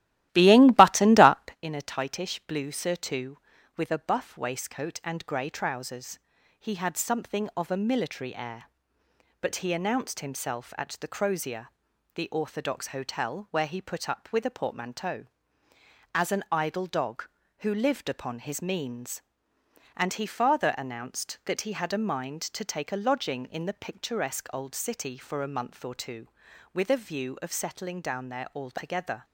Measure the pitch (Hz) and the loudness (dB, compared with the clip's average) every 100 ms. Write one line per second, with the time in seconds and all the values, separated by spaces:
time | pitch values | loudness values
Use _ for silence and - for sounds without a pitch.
0 | _ _ _ 175 185 226 269 220 190 - | _ _ _ 8 10 12 12 12 10 10
1 | 208 220 139 - - - 160 147 - - | 8 12 10 10 -8 -10 -8 -6 -6 -6
2 | 139 - 185 - - 151 139 143 175 175 | -6 -6 -8 -8 -6 -6 -4 -4 -4 -4
3 | - 131 127 143 _ - _ - 165 160 | -4 -4 -6 -12 _ -20 _ -6 -2 -2
4 | - 196 - - 127 131 - - 156 - | 2 0 -2 -6 -6 -4 -8 -8 -8 -6
5 | 170 165 - 143 135 - 160 127 123 123 | -6 -6 -4 -4 -4 -4 -4 -4 -8 -12
6 | - - _ _ _ _ - 185 185 - | -12 -18 _ _ _ _ -6 -2 -2 -4
7 | - 240 - 208 214 - 170 190 214 254 | -2 -2 -2 -4 -4 -4 -4 0 2 0
8 | 175 - 127 - 120 117 - _ _ _ | -2 -6 -8 -8 -10 -12 -18 _ _ _
9 | _ _ _ _ 185 - 185 170 196 262 | _ _ _ _ -6 -4 -2 0 0 0
10 | - - 143 131 139 120 - - 143 - | -2 -8 -8 -6 -4 -6 -8 -10 -8 -8
11 | 156 - 202 180 135 113 120 _ _ _ | -10 -2 0 0 -4 -8 -12 _ _ _
12 | _ - 170 156 151 - 143 - - 135 | _ -8 -4 -2 -2 -4 -6 -6 -6 -6
13 | 135 - 120 165 - 156 151 180 - 170 | -6 -2 -4 -4 -4 -2 -2 -6 -8 -8
14 | - 131 - 226 247 - 131 - 120 - | -4 -6 -2 -2 -2 -4 -6 -4 -12 -6
15 | 180 139 - _ _ _ _ _ - - | -6 -6 -12 _ _ _ _ _ -20 -20
16 | _ 165 175 202 - 160 156 185 185 170 | _ -2 0 0 0 0 0 -4 -2 -2
17 | 123 120 - _ _ _ 214 208 262 277 | -2 -4 -16 _ _ _ -2 2 2 0
18 | - - 131 120 147 143 180 190 131 120 | -4 -6 -6 -8 -8 -6 -4 -4 -4 -8
19 | 123 - _ _ _ _ _ _ - - | -10 -12 _ _ _ _ _ _ -20 -2
20 | 180 - 214 - 247 302 160 - 131 120 | -2 0 -6 2 4 4 2 0 -6 -8
21 | 123 - - - - 175 220 175 175 202 | -8 -8 -10 -8 -4 -4 -4 -6 -2 -2
22 | 214 135 131 151 - - 196 156 147 202 | 0 -2 -4 -8 -10 -8 -6 -6 -6 -2
23 | 208 277 - 127 127 160 175 - - - | 2 2 0 -6 -6 -6 -6 -6 -12 -10
24 | - 226 135 - - 135 135 - - 226 | -6 -4 -4 -6 -8 -8 -8 -6 -6 -6
25 | 135 127 - 143 139 139 120 - 127 123 | -8 -10 -8 -6 -4 -4 -6 -10 -10 -10
26 | - 117 113 _ - - - 175 196 269 | -10 -12 -16 _ -20 -20 -8 -4 0 0
27 | 214 147 127 135 175 - 175 - 180 180 | -2 -6 -6 -8 -8 -6 -6 -8 -10 -6
28 | 160 127 127 123 - 143 131 - 151 180 | -6 -6 -8 -10 -10 -10 -10 -10 -6 -6
29 | 180 123 - | -6 -8 -8